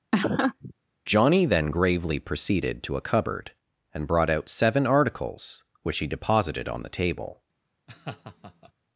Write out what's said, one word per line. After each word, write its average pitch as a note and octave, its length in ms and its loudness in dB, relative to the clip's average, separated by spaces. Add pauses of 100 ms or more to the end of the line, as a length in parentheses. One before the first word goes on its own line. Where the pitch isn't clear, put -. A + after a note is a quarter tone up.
(1080)
Johnny D3 380 6
then E2 260 2
gravely E2+ 480 2
proceeded C2+ 640 -2
to C#2 140 -6
a C2+ 60 -4
cupboard - 500 -2 (400)
and D2+ 140 -6
brought E2 240 2
out D#2 180 -2
seven B2 380 2
articles B2 760 -2 (200)
which D#2+ 160 -4
he D#2 80 -4
deposited D#2 600 -2
on A#1+ 140 -6
the A1+ 80 -12
table. - 540 -4 (1500)